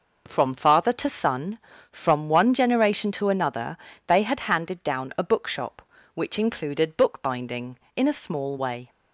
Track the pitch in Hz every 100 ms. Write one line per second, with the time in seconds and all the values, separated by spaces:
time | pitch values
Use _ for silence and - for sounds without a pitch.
0 | _ _ - - 131 131 151 156 240 -
1 | 285 - 151 127 165 220 _ - _ -
2 | - 151 156 160 226 254 247 240 214 202
3 | 208 - 202 190 156 117 123 170 - -
4 | - 180 214 277 - 170 160 180 - 131
5 | 131 - 175 - - - 123 - _ _
6 | _ - 160 - 226 - 151 143 160 -
7 | 170 - 135 123 123 123 123 127 _ -
8 | 269 - - 151 139 139 131 123 123 _
9 | _